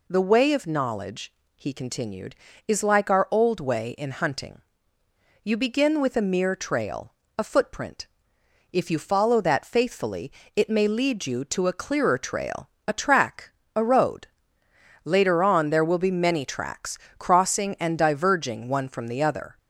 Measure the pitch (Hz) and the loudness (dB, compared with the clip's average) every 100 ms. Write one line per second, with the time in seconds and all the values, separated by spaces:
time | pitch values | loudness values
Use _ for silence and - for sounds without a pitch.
0 | _ 185 185 226 285 285 170 151 127 107 | _ 0 4 4 4 2 -2 -2 -2 -4
1 | 95 110 - _ _ _ 143 135 127 - | -8 -10 -16 _ _ _ -10 -8 -8 -6
2 | 110 95 98 - - - - 202 208 208 | -8 -8 -14 -16 -20 -14 -4 -2 4 2
3 | 202 190 - 214 233 226 135 113 117 - | 4 2 2 2 2 0 -2 -2 -4 -8
4 | 139 131 160 135 - - _ _ _ _ | -10 -4 -6 -6 -12 -20 _ _ _ _
5 | _ _ _ _ 202 220 254 262 294 311 | _ _ _ _ -4 -2 -2 2 2 2
6 | 269 247 196 180 185 185 - 135 104 57 | 0 0 0 0 0 -4 -4 -4 -4 -8
7 | - _ _ - 214 190 - - 113 - | -12 _ _ -8 0 0 0 -10 -14 -14
8 | - _ _ _ _ _ _ 180 165 156 | -20 _ _ _ _ _ _ -6 -4 -6
9 | - 196 220 233 175 139 - 233 247 - | -2 0 2 2 2 0 0 -2 -2 -4
10 | 117 92 127 - - - 208 214 208 220 | -6 -6 -10 -16 -6 -2 0 2 0 0
11 | 269 220 - 123 139 - 180 180 - 294 | -2 -2 -4 -6 -4 -2 -2 -4 -4 0
12 | 226 127 - 85 67 - - _ - - | 0 0 -2 -6 -6 -8 -12 _ -6 -4
13 | - 269 113 - - _ _ 220 226 254 | 2 4 4 -4 -20 _ _ -4 2 4
14 | 127 - - _ _ _ _ _ _ - | 2 -2 -18 _ _ _ _ _ _ -14
15 | 147 190 190 170 196 175 151 156 160 175 | 0 2 4 4 4 4 4 2 2 2
16 | 190 180 175 165 131 - 71 - - - | 0 2 0 0 -4 -8 -8 -10 -12 -14
17 | - _ - 180 185 - 202 - 165 165 | -16 _ 4 4 4 -2 -4 -4 -4 2
18 | 156 143 185 185 135 107 120 139 135 - | 2 2 0 0 -2 -8 -4 -4 -4 -8
19 | 117 123 151 123 78 _ | -8 -2 -2 -2 -12 _